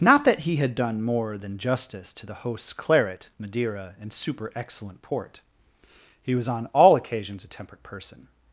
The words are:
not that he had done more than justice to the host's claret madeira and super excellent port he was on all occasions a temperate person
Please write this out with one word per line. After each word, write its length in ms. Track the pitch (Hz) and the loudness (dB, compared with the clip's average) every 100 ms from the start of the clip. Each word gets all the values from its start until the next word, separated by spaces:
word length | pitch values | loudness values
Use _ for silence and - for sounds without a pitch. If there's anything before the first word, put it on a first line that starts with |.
not 220 | 190 285 | 8 6
that 140 | 294 190 | 6 2
he 160 | 156 | 0
had 180 | 156 139 | 0 0
done 300 | 120 120 110 | 0 -2 -2
more 340 | 113 120 110 104 | 0 0 -2 -6
than 220 | 101 98 | -10 -6
justice 520 | 123 127 - 98 92 | -2 -2 -2 -12 -12
to 120 | - | -14
the 80 | 104 | -14
host's 400 | 104 123 113 - | -8 -8 -6 -8
claret 560 | - - 156 104 92 - _ | -8 2 4 4 -6 -16 _
madeira 560 | 104 113 117 101 92 104 | -6 -2 -2 -4 -12 -14
and 120 | 107 | -10
super 360 | - - 104 110 | -6 -6 -6 -8
excellent 460 | 117 120 - 101 90 | -8 -10 -10 -12 -16
port 400 | - 135 98 - _ _ _ _ _ - _ _ | -6 -6 -6 -16 _ _ _ _ _ -20 _ _
he 120 | - | -2
was 120 | 123 117 | 0 0
on 220 | 117 117 | -4 0
all 220 | 139 185 | 8 8
occasions 480 | 143 - 113 98 98 | 8 2 -8 -6 -12
a 60 | - | -14
temperate 340 | - 98 - | -16 -16 -16
person 460 | - 98 - - - _ _ | -16 -14 -14 -18 -20 _ _